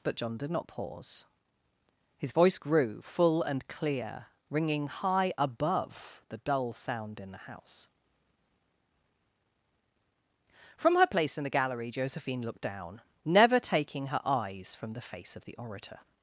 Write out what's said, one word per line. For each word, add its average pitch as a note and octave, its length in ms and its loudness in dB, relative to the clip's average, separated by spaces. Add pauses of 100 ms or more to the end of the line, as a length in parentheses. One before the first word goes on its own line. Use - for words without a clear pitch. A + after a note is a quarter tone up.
But - 120 -2
John A2+ 220 -4
did C#3+ 140 -6
not E3+ 160 -4
pause; - 580 -6 (920)
his C#3 140 -4
voice F#3 260 6
grew C3 460 2
full E3 420 2
and C#3 240 -2
clear, B2 600 -4 (220)
ringing D3+ 380 0
high F#3+ 500 0
above D3 920 -2
the A2 100 -8
dull C3 340 0
sound A2 460 -6
in F#2+ 120 -10
the F#2+ 60 -14
house. - 500 -12 (3000)
From F4 180 6
her F4+ 120 8
place E3 300 2
in D3+ 60 -2
the C#3+ 60 -2
gallery B2+ 420 0
Josephine C3 500 -2
looked A2+ 200 -6
down, G2 400 -8 (240)
never A3+ 340 8
taking D3 480 0
her C#3 180 -2
eyes G2 500 -2
from A2 180 -8
the A2+ 80 -8
face - 340 -10
of - 100 -14
the - 120 -12
orator. A2+ 420 -10 (240)